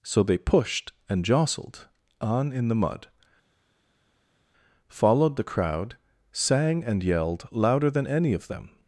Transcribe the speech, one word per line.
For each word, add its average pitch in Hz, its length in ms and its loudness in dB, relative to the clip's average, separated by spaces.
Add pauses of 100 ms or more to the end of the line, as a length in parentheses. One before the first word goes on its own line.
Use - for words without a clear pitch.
So - 200 2
they 95 140 2
pushed - 540 0 (160)
and 90 180 -2
jostled - 640 -2 (320)
on 127 320 -2
in 127 160 -2
the 113 80 0
mud, - 320 -2 (1800)
followed 135 500 2
the 113 60 -4
crowd, 87 540 -4 (360)
sang 156 520 0
and 104 200 -2
yelled 85 480 0
louder 127 380 2
than 139 180 -2
any 151 260 0
of - 140 -6
them. - 280 -12 (120)